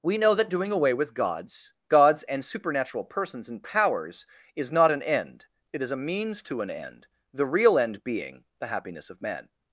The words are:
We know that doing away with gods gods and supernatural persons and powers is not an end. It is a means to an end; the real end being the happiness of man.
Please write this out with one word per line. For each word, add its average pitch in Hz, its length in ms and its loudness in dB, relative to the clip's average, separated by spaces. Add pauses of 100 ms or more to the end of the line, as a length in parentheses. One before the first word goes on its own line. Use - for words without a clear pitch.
We 190 140 0
know 214 160 6
that 214 160 2
doing 185 220 -2
away 147 240 2
with 135 180 -4
gods 95 600 -4 (140)
gods 151 360 6
and 135 200 -6
supernatural 143 600 -4
persons 139 460 -8
and 117 140 -12
powers 113 640 -2 (320)
is 143 160 -6
not 160 200 6
an 143 120 -2
end. 95 440 -2 (260)
It 139 100 -4
is 123 80 -4
a 135 60 -4
means 196 460 -6
to 123 180 -6
an 95 100 -4
end; 65 360 -12 (260)
the 135 140 0
real 196 300 4
end 113 280 -2
being 71 400 -6 (160)
the 123 60 -8
happiness 92 440 -8
of - 100 -18
man. 95 280 -8 (240)